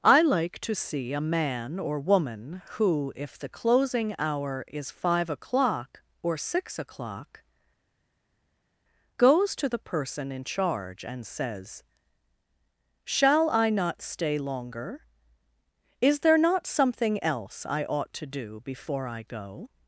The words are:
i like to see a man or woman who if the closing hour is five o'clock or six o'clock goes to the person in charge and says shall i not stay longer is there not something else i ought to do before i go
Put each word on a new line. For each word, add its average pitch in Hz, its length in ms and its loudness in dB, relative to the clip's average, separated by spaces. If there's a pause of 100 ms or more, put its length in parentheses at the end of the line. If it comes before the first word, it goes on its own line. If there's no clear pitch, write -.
i 277 200 8
like 180 380 2
to - 120 -2
see 135 400 -4
a 143 80 -2
man 151 560 0
or 151 220 -2
woman 147 720 0
who 156 440 0
if - 220 -8
the 170 120 -8
closing 233 680 0
hour 143 500 -2
is 147 220 -8
five 175 400 0
o'clock 175 720 -2 (220)
or 170 140 0
six - 420 -4
o'clock - 640 -10 (1700)
goes 311 400 6
to 269 120 -2
the - 140 -4
person 139 480 -4
in 131 140 -8
charge 113 580 -2
and 123 240 -8
says 107 560 -6 (1200)
shall 302 460 4
i 226 200 2
not 190 300 0
stay 151 380 -2
longer 135 680 -6 (960)
is 285 200 4
there 320 180 6
not 339 260 4
something 240 580 2
else 120 420 -2
i 151 200 -2
ought - 280 -2
to - 140 -8
do 113 360 -8
before 131 460 -6
i 113 140 -6
go 110 480 -10 (160)